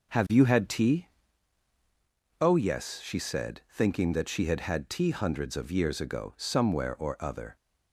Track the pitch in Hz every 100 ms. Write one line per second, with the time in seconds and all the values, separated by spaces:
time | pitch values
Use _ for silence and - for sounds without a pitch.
0 | _ 120 98 117 127 120 95 - 113 160
1 | - _ _ _ _ _ _ _ _ _
2 | _ _ _ _ 165 175 95 67 - -
3 | - 98 - 71 57 - _ - 107 98
4 | 87 80 78 - 82 80 - 82 71 -
5 | 175 - 92 73 67 69 64 92 80 73
6 | 71 60 50 - - 131 117 78 64 62
7 | 76 69 76 60 57 - _ _ _